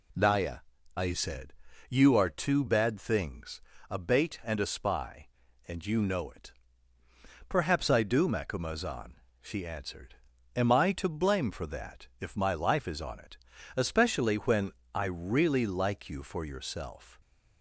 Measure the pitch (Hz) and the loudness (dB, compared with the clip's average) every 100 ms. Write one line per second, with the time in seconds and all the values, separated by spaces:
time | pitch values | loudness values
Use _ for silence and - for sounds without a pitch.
0 | _ - 104 104 82 64 - _ - - | _ 0 2 2 0 -6 -16 _ -12 -4
1 | 92 85 - 78 - - - - - 127 | -4 -2 -6 -8 -12 -18 -20 -20 -4 6
2 | 139 117 92 - - 143 120 107 117 107 | 8 8 4 0 0 0 2 2 2 -2
3 | - 110 78 62 - - - - - 98 | 0 0 0 -8 -16 -16 -18 -20 -10 -8
4 | 87 127 165 - 113 107 98 - 104 85 | 0 2 2 -6 -4 -2 -2 -2 -2 -2
5 | 64 - - _ _ _ - 85 90 113 | -6 -14 -20 _ _ _ -12 -8 -2 0
6 | 101 92 76 - - _ _ _ _ _ | 0 -2 -4 -12 -20 _ _ _ _ _
7 | _ _ - - - 185 160 180 - 123 | _ _ -20 -20 -2 -2 2 0 4 2
8 | 104 123 175 95 69 98 82 80 85 62 | 4 2 2 0 -4 -4 -4 -4 -6 -8
9 | - - - _ - 101 82 78 - 76 | -12 -20 -20 _ -8 -6 -6 -8 -10 -14
10 | 69 - - _ _ - 120 123 180 190 | -18 -20 -20 _ _ 0 4 6 4 0
11 | 185 156 185 202 123 - 80 71 107 - | -4 0 2 2 0 -4 -6 -6 -10 -16
12 | - - 92 101 95 85 85 147 - 78 | -20 -12 -8 0 0 2 0 0 -2 -6
13 | 69 - - - - - - - 131 - | -8 -10 -16 -20 -20 -20 -8 -2 2 4
14 | 233 - 113 104 - 110 98 - _ 98 | 4 4 2 2 2 2 0 -8 _ -4
15 | 98 87 87 127 170 135 110 90 98 101 | -4 -4 0 2 4 2 0 0 -2 -2
16 | - 69 67 90 78 65 - - 67 - | -8 -10 -6 -6 -6 -8 -8 -8 -10 -12
17 | - - _ _ _ _ | -20 -20 _ _ _ _